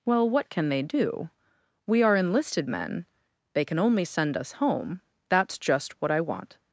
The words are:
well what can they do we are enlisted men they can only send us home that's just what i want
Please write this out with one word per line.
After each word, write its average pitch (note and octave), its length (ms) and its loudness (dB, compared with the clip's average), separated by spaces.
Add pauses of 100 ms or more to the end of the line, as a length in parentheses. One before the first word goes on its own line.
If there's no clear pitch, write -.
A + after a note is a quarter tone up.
well A#3 240 4
what B3+ 200 0
can D#3 200 0
they C#3 120 0
do E3 480 -2 (560)
we A3+ 160 2
are G#3+ 140 6
enlisted F#3 540 0
men - 400 -6 (480)
they D3 100 2
can E3 140 -2
only G#3 260 2
send D3 320 -2
us - 160 -6
home F#3 480 -2 (280)
that's - 280 2
just - 440 -2
what D3 100 0
i D#3 100 2
want - 380 -8 (140)